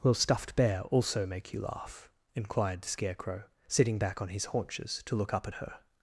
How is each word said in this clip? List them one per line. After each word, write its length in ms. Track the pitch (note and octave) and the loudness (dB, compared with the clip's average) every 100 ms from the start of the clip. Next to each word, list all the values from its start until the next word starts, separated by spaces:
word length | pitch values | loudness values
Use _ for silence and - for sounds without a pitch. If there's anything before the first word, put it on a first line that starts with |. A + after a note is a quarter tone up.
"Will 100 | C3 | 4
stuffed 420 | A#2 - B2 - | 4 4 2 2
Bear 260 | - A#2+ F#2 | 4 4 2
also 420 | - C3 A#2+ A2 | 4 4 4 -2
make 280 | F#2+ F#2 - | -2 -4 -6
you 80 | - | -6
laugh?" 480 | - - - - - _ _ | -4 -6 -10 -14 -20 _ _
inquired 460 | - G#2 - G2+ F#2 | -8 -2 2 2 0
the 60 | - | -6
Scarecrow, 560 | - G2 F2+ - F#2 - _ - | -2 -2 -2 -6 -6 -10 _ 0
sitting 300 | - A#2 G#2+ | 4 4 4
back 240 | G2+ - | 0 -2
on 80 | F#2 | -4
his 160 | G2 | -4
haunches 580 | - B2 - - - - | -2 -2 -2 -8 -8 -8
to 100 | - | -2
look 180 | A2+ G2 | 0 2
up 140 | G2 - | -2 -4
at 80 | |
her. 260 | - - - _ _ | -8 -10 -12 _ _